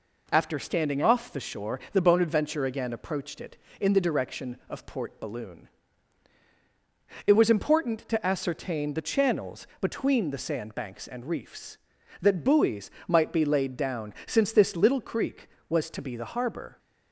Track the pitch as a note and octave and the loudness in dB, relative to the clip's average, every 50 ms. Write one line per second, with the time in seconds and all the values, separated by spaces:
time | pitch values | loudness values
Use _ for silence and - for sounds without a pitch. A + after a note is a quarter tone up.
0 | _ _ _ _ _ _ - D#3+ - - E3 C#3 - - - E3+ D#3 C#3+ C#3+ C#3 | _ _ _ _ _ _ 2 2 2 2 -6 -6 -4 -2 -2 0 0 0 0 2
1 | D3 F#3+ B3 A#3+ - - - D3 - - - A#2 G2+ G#2+ B2 B2+ - - - G3 | 4 4 2 2 0 -8 -8 -8 -8 -8 -8 -6 -4 -4 -4 -6 -8 0 0 4
2 | E3 F3 E3+ F3+ F3+ D#3 D3+ D#3 D3+ D3 - D#3 C3+ C3 B2+ C#3 B2+ B2 A#2 A2+ | 6 6 6 6 2 2 2 0 0 0 -2 -2 -2 -2 -2 -4 -4 -4 -6 -8
3 | - - D#3 C#3+ C3+ - - - - - - _ _ - - - G3+ G3 G3+ G3 | -6 -6 -6 -6 -6 -8 -12 -12 -14 -14 -14 _ _ -20 -8 -2 0 2 2 4
4 | E3+ F3 D3 C#3 B2+ - - - C#3 B2+ A#2+ - _ - C#3 C3+ - - - C#3 | 2 2 0 0 -2 -2 -6 -8 -8 -8 -8 -10 _ -12 -12 -12 -12 -10 -8 -6
5 | A#2+ - _ _ A#2 G#2 G#2+ A#2+ A#2 F#2+ E2+ E2 - - _ _ _ _ _ _ | -6 -6 _ _ -10 -8 -8 -8 -10 -10 -14 -18 -20 -20 _ _ _ _ _ _
6 | _ _ _ _ _ _ _ _ _ _ _ _ _ _ _ _ _ _ _ _ | _ _ _ _ _ _ _ _ _ _ _ _ _ _ _ _ _ _ _ _
7 | _ _ - - - - G3+ G#3 A3+ G#3 A3+ G#3 - - D4+ D#4+ - A#3+ A3 G#3 | _ _ -20 -2 4 4 6 6 6 6 4 2 4 4 2 4 4 -2 -6 -6
8 | - - A3+ - - F3+ F#3+ - - F3+ D#3+ - - - E3+ D3+ D3 D3 C#3 D#3 | -4 -4 -4 -2 0 -2 -2 0 -2 -4 -4 -4 -6 -4 -4 -2 -2 -2 -4 -4
9 | - - - C#4 C#4 C4+ G#3 B2 G2 F2+ G2 - - - - _ - - - - | -6 -2 0 2 2 2 2 -2 -4 -8 -12 -14 -18 -20 -8 _ -4 -4 -4 -2
10 | - C#4 C#4 B3 F#3+ D3+ C3 B2+ - - D3+ B2+ G#2 A2+ - C#3 A2+ F#2+ - - | 0 2 2 2 0 0 -4 -6 -4 -4 -4 -4 -6 -6 -6 -8 -8 -8 -10 -14
11 | - - B2+ B2 A#2+ C#3+ E3+ C#3 G#2 - - - - - - _ _ _ _ _ | -14 -12 -12 -10 -6 -6 -6 -6 -6 -10 -16 -16 -16 -16 -18 _ _ _ _ _
12 | _ _ - - - G3+ G3 E3+ C3 B3+ D4+ D#4 A#3 C#3+ A2 G2+ - - - - | _ _ -18 2 2 2 2 4 2 2 4 4 4 2 0 -4 -10 -14 -20 -16
13 | - - F3 E3 D#3 - - E3 D#3 C#3+ D3 C#3+ C#3 C3+ C3 B2+ C#3+ C3+ B2+ A#2 | -4 2 2 2 2 2 0 0 2 2 2 0 0 -2 -4 -4 -4 -4 -4 -6
14 | G#2+ G#2 - - - - - A3+ G#3+ - - A3 G3 - - E3 F3 B3 C#4 C4 | -8 -10 -12 -16 -14 2 2 2 2 6 6 4 4 4 4 2 4 4 4 2
15 | - - - A3+ G3 - - - - _ _ _ _ _ E3 E3 D3+ - - - | -4 -6 -4 -2 -2 -4 -4 -12 -20 _ _ _ _ _ 0 0 0 -2 -8 -8
16 | C3 C3 A#2+ A2+ A#2 G2 - A#3+ B3+ B3 - F2 A#1 - - _ _ _ _ _ | -8 -6 -6 -6 -8 -6 -4 -4 -4 -4 -4 -6 -12 -12 -16 _ _ _ _ _
17 | _ _ | _ _